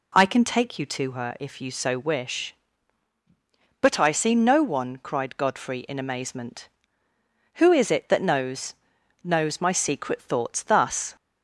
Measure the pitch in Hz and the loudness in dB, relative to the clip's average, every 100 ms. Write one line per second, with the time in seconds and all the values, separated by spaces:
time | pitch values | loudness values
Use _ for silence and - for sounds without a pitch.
0 | _ - 190 247 233 233 240 - 143 - | _ 4 4 4 2 0 -2 -6 -8 -4
1 | 131 127 120 - 139 - 131 - 131 127 | -6 -4 -8 -8 -12 -10 -12 -6 -4 -2
2 | 147 147 127 - - _ _ _ _ _ | -2 -4 -4 -8 -10 _ _ _ _ _
3 | _ _ _ _ _ _ _ _ 269 - | _ _ _ _ _ _ _ _ 0 4
4 | 151 151 226 233 233 294 277 139 127 131 | 2 2 2 4 4 4 2 -2 -4 -10
5 | - 147 131 - 135 - - 127 123 139 | -6 -4 -4 -2 -4 -4 -8 -8 -6 -8
6 | 131 127 127 127 120 - - _ _ _ | -6 -6 -8 -10 -12 -14 -20 _ _ _
7 | _ _ _ _ _ - 339 330 226 160 | _ _ _ _ _ 4 6 6 4 0
8 | _ 190 180 139 127 131 - - _ _ | _ 0 2 0 -2 -8 -12 -16 _ _
9 | _ _ 175 165 156 - 180 185 - 143 | _ _ -2 0 0 -2 -2 -2 -4 -6
10 | - - - 131 117 - - 214 123 - | -4 -8 -2 -4 -2 -8 0 2 2 -4
11 | - - _ _ | -10 -14 _ _